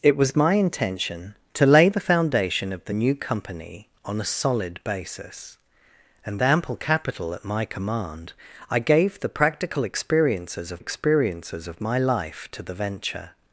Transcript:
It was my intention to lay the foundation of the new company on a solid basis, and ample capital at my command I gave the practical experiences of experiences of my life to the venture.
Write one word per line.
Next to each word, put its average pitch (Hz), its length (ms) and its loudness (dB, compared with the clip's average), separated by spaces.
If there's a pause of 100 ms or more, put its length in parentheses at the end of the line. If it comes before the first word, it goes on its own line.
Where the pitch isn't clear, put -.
It 147 140 6
was 139 180 2
my 156 200 4
intention 95 800 -2 (180)
to 139 140 4
lay 156 200 10
the 196 200 0
foundation 127 680 2
of 90 120 -10
the 104 80 -4
new 120 260 2
company 87 720 -8 (160)
on 107 160 -2
a 101 100 -4
solid 101 540 -2
basis, - 720 -10 (680)
and 101 180 -6
ample 135 340 2
capital - 580 -2
at - 80 -10
my 107 220 -2
command 95 680 -6 (360)
I 123 100 2
gave 160 400 2
the - 100 -4
practical 151 540 -2
experiences 95 880 -2
of 87 120 -12
experiences 87 920 -2
of 82 120 -10
my 117 200 -2
life 113 520 -2
to - 100 -12
the 90 120 -8
venture. 92 560 -6 (240)